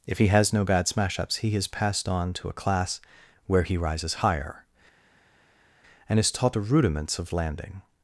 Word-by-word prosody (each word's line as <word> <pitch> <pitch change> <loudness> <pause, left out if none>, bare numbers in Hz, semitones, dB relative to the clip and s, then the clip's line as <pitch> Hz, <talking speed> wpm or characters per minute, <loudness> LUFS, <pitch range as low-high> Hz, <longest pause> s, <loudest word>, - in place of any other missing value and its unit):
If - - -5
he 110 - +5
has 105 +1 +5
no 105 -2 +3
bad 95 -2 +2
smash 100 -3 0
ups - - -1
he 110 -2 -2
is 100 -1 0
passed 105 0 -2
on 90 -1 -2
to - - -7
a - - -9
class 95 -1 -2 0.4
where 95 -2 +3
he 90 +2 -2
rises 80 -1 -2
higher, - - -2 1.4
and 110 - +3
is 110 - +4
taught 125 -1 0
the 110 - -1
rudiments 100 - +1
of 85 0 -8
landing. 85 +4 -5
95 Hz, 185 wpm, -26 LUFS, 85-105 Hz, 1.4 s, he